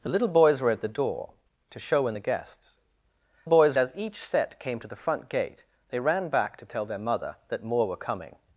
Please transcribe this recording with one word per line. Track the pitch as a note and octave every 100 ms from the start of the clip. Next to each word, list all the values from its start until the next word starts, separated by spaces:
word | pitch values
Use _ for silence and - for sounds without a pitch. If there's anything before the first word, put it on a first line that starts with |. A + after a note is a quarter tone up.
The | -
little | F3+ A3+
boys | E3 D#3 C3+
were | B2
at | G#2+
the | G#2+
door, | G#2+ B2+ C2+ - _ _ _ _
to | -
show | - D3 B2+
in |
the | G#2+
guests, | A2+ G#2 - - - _ _ _ _ _ _ _
boys | - E3 D3+ C3
as | B2+
each | - G#3+ -
set | - E3 - -
came | C3 A#2
to | A2
the |
front | G#2+ - D3 -
gate, | C3 F#2 - _ _ _
they | B2
ran | C3+ F3+ F3
back | C#3 G#2 -
to |
tell | A2 A#2
their | G#2+ G2+
mother | A2+ A2 D2 D2+ _
that | A2+
more | A2 A#2+ G#2+
were | F2
coming. | - G2+ D2+ - _